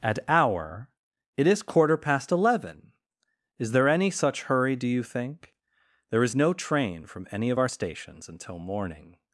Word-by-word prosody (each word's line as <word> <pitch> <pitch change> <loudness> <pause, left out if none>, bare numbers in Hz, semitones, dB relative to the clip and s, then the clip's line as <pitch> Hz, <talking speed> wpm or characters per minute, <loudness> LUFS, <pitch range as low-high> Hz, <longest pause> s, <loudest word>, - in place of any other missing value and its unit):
"At - - -1
hour? 85 - +1 0.5
it 140 - +3
is 205 +3 +4
quarter 160 -6 +3
past 140 -3 -2
eleven! 180 - 0 0.7
Is 115 -2 -5
there 130 +2 +4
any 170 +7 +3
such 170 -8 -1
hurry, 130 0 +1
do 125 -1 -5
you 125 0 -1
think? 125 +6 -9 0.6
There 115 +2 +2
is 125 0 -1
no 150 +6 +3
train 140 - -3
from 90 0 -15
any 110 +4 -3
of 125 +1 0
our 130 0 +3
stations 125 - -8
until 85 +1 -14
morning. 90 -2 -9
130 Hz, 165 wpm, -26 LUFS, 100-155 Hz, 0.7 s, is